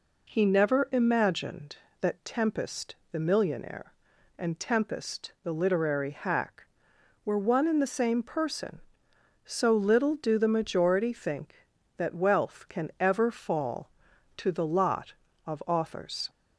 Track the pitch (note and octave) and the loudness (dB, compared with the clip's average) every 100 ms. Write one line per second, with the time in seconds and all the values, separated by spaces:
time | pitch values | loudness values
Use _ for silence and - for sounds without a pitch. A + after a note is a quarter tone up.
0 | _ _ _ - G3+ G3 G3+ C4 C#4 B3+ | _ _ _ 2 4 6 4 4 2 2
1 | A#3 A#3 G#3 E3 C3+ - D3 - _ _ | 2 4 2 0 -8 -10 -16 -20 _ _
2 | F3+ - - - A3 F#3 - - - - | -4 -4 -10 -2 -2 -2 -6 -8 -14 -18
3 | _ D#3 D#3+ G#3 F#3 B2+ - - - _ | _ -4 0 2 2 -2 -8 -12 -14 _
4 | _ _ _ - E3+ E3 - A3+ G#3+ C#3+ | _ _ _ -8 -6 -6 -2 -2 0 -6
5 | - - - _ E3+ D#3+ F#3 F3+ D#3+ C#3+ | -8 -12 -16 _ -8 -2 0 2 0 0
6 | C#3 D3 F#3+ D3+ - - - _ _ _ | -4 -6 -2 -2 -2 -12 -20 _ _ _
7 | _ _ - G#3 G3+ B3+ D#4+ D#4 C4+ - | _ _ -4 0 2 2 2 2 0 0
8 | A#3 A#3 A#3 - D#4 - - - - _ | 0 0 -2 -4 -4 -4 -10 -12 -20 _
9 | _ _ _ _ - - A#3 A3 G3+ A#3 | _ _ _ _ -12 0 2 4 4 4
10 | C#4+ D4+ A3+ A3 A3 A3 A3 F#3 F3 F#3+ | 4 0 0 2 2 2 0 2 4 4
11 | A#3 A#3 E3+ C#3+ D3 - _ _ _ - | 0 -4 -6 -6 -10 -20 _ _ _ -6
12 | E3+ E3+ F#3+ F#3+ - - - - D#3+ _ | -6 0 2 4 2 -6 -12 -8 -8 _
13 | F#3 F#3+ A#3 - - D#3+ C3 - - _ | 0 2 0 -2 -4 -2 -2 -6 -12 _
14 | _ _ _ - G3 E3+ D#3+ F3 F#3 B2+ | _ _ _ -6 -4 -2 0 2 2 0
15 | - - _ _ - D3+ - E3+ D#3+ - | -6 -20 _ _ -10 -10 -2 -2 -2 -10
16 | - - - _ _ | -12 -10 -10 _ _